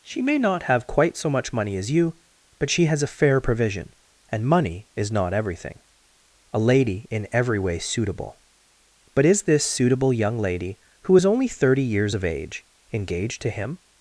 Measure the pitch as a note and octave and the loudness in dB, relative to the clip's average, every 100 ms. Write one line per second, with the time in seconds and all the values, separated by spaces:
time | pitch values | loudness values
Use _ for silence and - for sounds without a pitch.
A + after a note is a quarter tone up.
0 | - - C4 D4 A3 F3 - B2 - - | -10 -4 0 2 0 0 0 0 2 0
1 | E3+ - D#3 C3+ - A#2+ G#2 G2 G2+ D#3 | 0 0 -2 -2 -2 -4 -4 -4 -2 0
2 | E3 - _ _ _ _ C#3 - E3 D#3 | 0 -4 _ _ _ _ -4 0 2 2
3 | C#3+ - D3 C3+ - A#2 A2+ G2 - _ | -2 2 4 4 2 0 0 -2 -12 _
4 | _ _ _ A2 A#2+ F3 A2+ F2 - - | _ _ _ -4 2 2 0 -6 -12 -6
5 | G#2 G#2+ F2+ G2 G#2+ E2 - - _ _ | -2 -2 0 -2 -2 -6 -12 -14 _ _
6 | _ _ _ _ _ A#2 A2+ C3+ A#2 F#2 | _ _ _ _ _ 0 4 4 2 -4
7 | - A2 G2+ A#2+ B2 G#2+ F#2+ E2+ - - | -6 -6 -2 -2 0 0 0 -4 -4 -4
8 | G2+ F2 - - _ _ _ _ _ _ | -4 -4 -10 -14 _ _ _ _ _ _
9 | _ - C#3+ G3+ - D3+ - - B2 C3 | _ 2 4 4 2 2 0 0 2 2
10 | C3+ A#2+ G#2 A#2 G2+ F2+ F2+ G2+ _ _ | 2 2 0 0 -2 -2 -6 -10 _ _
11 | - F#3 F#3 A#3+ C4 - C3+ C3+ B2+ G2+ | 4 4 6 2 -2 0 2 2 2 0
12 | G#2 G2 F#2 D2 D#2+ - _ _ _ A2+ | 0 -2 -4 -4 -8 -14 _ _ _ -8
13 | F#2+ F2 A2 - A#2 G#2+ G#2+ F3 _ _ | -4 -4 -4 -4 -6 -6 -8 -10 _ _